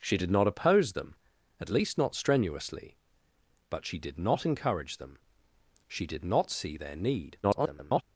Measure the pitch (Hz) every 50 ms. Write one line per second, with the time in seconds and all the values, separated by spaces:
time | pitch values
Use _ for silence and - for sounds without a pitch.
0 | - - 107 92 90 87 98 101 101 104 101 - - 165 190 208 170 - - 73
1 | - - - _ _ _ _ _ _ _ _ _ - - 101 113 107 - - -
2 | 143 - - - - - 139 135 107 85 73 69 - - 78 71 - - _ _
3 | _ _ _ _ _ _ _ _ _ _ _ _ _ _ - 78 - - - 76
4 | 76 73 69 78 87 107 139 139 - 170 147 - - 135 104 80 71 67 - -
5 | 65 65 - - _ _ _ _ _ _ _ _ _ _ _ _ _ _ - -
6 | 87 76 - 71 - 90 104 151 190 - - - - 85 76 76 76 73 73 80
7 | 95 123 139 - 76 - - _ - 101 101 - 143 160 143 - 147 147 135 160
8 | _ _ _